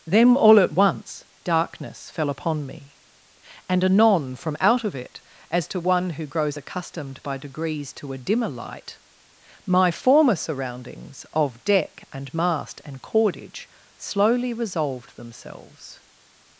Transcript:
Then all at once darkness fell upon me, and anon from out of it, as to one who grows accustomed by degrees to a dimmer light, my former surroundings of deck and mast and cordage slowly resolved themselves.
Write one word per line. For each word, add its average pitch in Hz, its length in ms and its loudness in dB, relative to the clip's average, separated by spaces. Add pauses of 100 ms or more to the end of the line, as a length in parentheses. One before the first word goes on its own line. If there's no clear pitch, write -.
Then 233 300 6
all 214 240 8
at 185 140 2
once 151 520 0 (180)
darkness - 640 -4
fell 147 220 -2
upon 151 340 -2
me, 139 360 -14 (680)
and 180 140 2
anon 185 540 4
from 151 240 -6
out 233 240 2
of 147 100 -4
it, - 260 -10 (300)
as 170 180 0
to 175 120 -4
one 180 300 0
who 151 160 -6
grows 147 300 -2
accustomed 143 680 -10
by 135 160 -6
degrees 147 560 -6
to 135 180 -10
a 131 60 -8
dimmer 202 300 -2
light, 120 500 -10 (680)
my 180 260 2
former 269 440 4
surroundings 127 1000 -8
of 135 320 -2
deck - 480 0
and 135 220 -10
mast 165 500 -2
and 135 160 -12
cordage - 720 -2 (260)
slowly 240 560 0
resolved 156 640 -4
themselves. - 880 -16 (560)